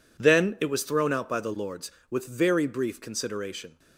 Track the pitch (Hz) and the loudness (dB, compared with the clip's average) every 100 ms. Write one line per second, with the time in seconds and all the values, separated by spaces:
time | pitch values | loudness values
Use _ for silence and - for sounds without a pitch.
0 | _ - 131 160 190 208 151 139 - 151 | _ 4 6 6 4 -2 -2 -2 -2 0
1 | 147 135 123 120 110 104 101 90 - - | 0 -2 -2 -4 -4 -4 -6 -8 -14 -18
2 | _ 127 123 123 175 175 147 123 123 - | _ -6 -6 0 2 4 0 -2 -4 -4
3 | - 107 117 104 98 95 92 80 _ | -10 -8 -6 -6 -8 -10 -14 _ _